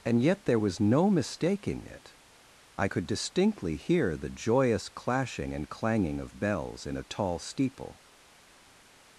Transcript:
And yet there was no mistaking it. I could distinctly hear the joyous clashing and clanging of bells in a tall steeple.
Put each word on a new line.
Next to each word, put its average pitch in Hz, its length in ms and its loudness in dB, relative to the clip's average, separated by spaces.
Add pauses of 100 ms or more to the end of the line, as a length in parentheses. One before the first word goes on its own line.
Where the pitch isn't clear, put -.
And 120 180 4
yet 170 240 2
there 117 140 4
was 104 220 0
no 131 300 6
mistaking 156 760 0
it. - 300 -20 (600)
I 98 100 0
could 95 220 -2
distinctly 113 680 0
hear 113 400 2
the 69 120 -8
joyous 113 640 2
clashing 120 640 -4
and 73 140 -4
clanging 98 520 0
of 65 180 -12
bells 73 480 -4
in 69 100 -6
a 67 60 -6
tall 90 360 -4
steeple. - 640 -6 (1160)